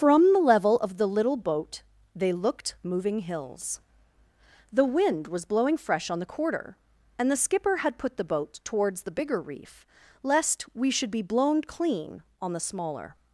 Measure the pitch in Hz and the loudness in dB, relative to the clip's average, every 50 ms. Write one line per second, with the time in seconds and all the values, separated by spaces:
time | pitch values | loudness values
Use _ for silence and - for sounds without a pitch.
0 | 302 285 294 311 349 381 392 392 339 254 226 208 175 208 226 - - 190 190 180 | 8 8 8 8 8 8 6 6 6 6 6 6 6 4 4 4 2 -2 -2 -2
1 | 214 196 196 214 214 254 294 247 190 175 156 151 156 - - - _ _ _ _ | -2 0 2 0 0 0 -2 -2 -2 -2 -2 -2 -4 -6 -14 -18 _ _ _ _
2 | _ _ _ 170 190 185 180 175 180 240 294 - - - - _ - 175 180 185 | _ _ _ -2 -2 0 0 0 0 -2 -2 -2 -10 -12 -12 _ -6 -4 -4 -2
3 | 185 208 208 220 180 170 175 160 135 127 - - - - - - _ _ _ _ | -2 -2 -2 -2 -4 -6 -6 -8 -8 -10 -14 -12 -10 -10 -10 -10 _ _ _ _
4 | _ _ _ _ _ _ _ _ _ _ - - _ _ 214 247 277 262 247 330 | _ _ _ _ _ _ _ _ _ _ -20 -20 _ _ 0 2 2 2 2 2
5 | 403 370 202 156 151 - 170 175 170 _ 208 220 240 277 320 - - - 175 156 | 2 2 0 -2 -6 -6 -8 -8 -4 _ 0 2 2 2 0 -2 0 -2 -2 -2
6 | - - 175 170 180 - - - 302 330 233 - - - - _ _ _ _ _ | -2 -4 -6 -6 -6 -8 -6 -4 -4 -2 -4 -6 -8 -12 -18 _ _ _ _ _
7 | _ _ _ - 247 262 285 277 - - 381 381 - 403 392 330 - 302 240 - | _ _ _ -2 0 0 0 0 0 0 0 0 0 0 -2 0 -2 -4 -4 -2
8 | - 254 _ - 185 156 165 147 147 - - - _ - - 208 202 202 190 180 | -6 -6 _ -6 -4 -2 -2 -2 -2 -4 -10 -18 _ -4 0 0 0 0 -2 -6
9 | - 185 160 - 302 285 262 185 143 147 143 - - - - - - _ _ _ | -12 -8 -6 -6 -4 -2 -4 -4 -4 -8 -12 -14 -14 -20 -20 -20 -20 _ _ _
10 | - - _ _ - 269 285 311 311 - - - - - _ 226 262 269 247 - | -20 -20 _ _ -2 2 2 2 2 0 -4 -4 -8 -14 _ -2 -2 0 0 -2
11 | 269 214 196 226 196 170 214 240 269 285 302 311 294 - - - 339 339 247 165 | -4 -2 -4 -4 -4 0 0 2 2 4 2 0 -2 -4 -6 -2 -2 -2 -2 -2
12 | 156 - 92 - - _ _ _ 185 180 170 165 - - 196 190 170 160 147 120 | -6 -10 -14 -16 -18 _ _ _ -6 -6 -4 -4 -6 -6 -6 -6 -6 -6 -6 -8
13 | 78 90 - _ _ _ | -12 -14 -16 _ _ _